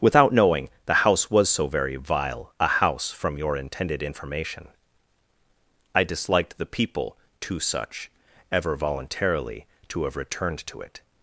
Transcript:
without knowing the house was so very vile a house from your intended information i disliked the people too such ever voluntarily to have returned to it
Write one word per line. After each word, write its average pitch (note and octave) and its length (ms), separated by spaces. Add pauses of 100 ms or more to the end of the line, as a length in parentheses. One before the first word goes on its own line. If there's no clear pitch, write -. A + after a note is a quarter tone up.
without A#2 320
knowing F2+ 380 (160)
the E2+ 80
house - 360
was G#2 200
so D#2 180
very C2+ 300
vile C2+ 600
a D#2+ 100
house D#2 440
from D2+ 260
your D2 200
intended C#2 440
information D2 680 (1200)
i F#2+ 120
disliked F2 520
the E2 80
people D2 520 (240)
too F2 180
such - 500 (400)
ever E2 280
voluntarily C#2+ 880 (240)
to D#2+ 160
have C#2+ 100
returned E2 520
to - 120
it - 220 (220)